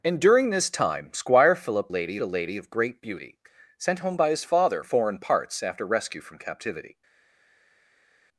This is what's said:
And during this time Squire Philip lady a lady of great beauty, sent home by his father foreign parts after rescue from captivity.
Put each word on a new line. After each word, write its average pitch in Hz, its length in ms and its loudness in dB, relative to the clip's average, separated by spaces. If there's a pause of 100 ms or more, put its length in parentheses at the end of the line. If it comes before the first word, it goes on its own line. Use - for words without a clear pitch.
And 170 160 0
during 240 300 6
this 190 220 -2
time 76 420 -2
Squire 139 420 6
Philip 104 380 -4
lady 90 340 -4
a 113 60 -2
lady 90 300 -4
of 95 120 -14
great 117 320 -4
beauty, 82 380 -14 (400)
sent 180 220 -4
home 185 160 -4
by 160 140 2
his 156 120 -2
father 170 400 2
foreign 107 360 0
parts - 460 -2
after 95 200 -6
rescue 95 360 -4
from 78 180 -20
captivity. - 580 -10 (1400)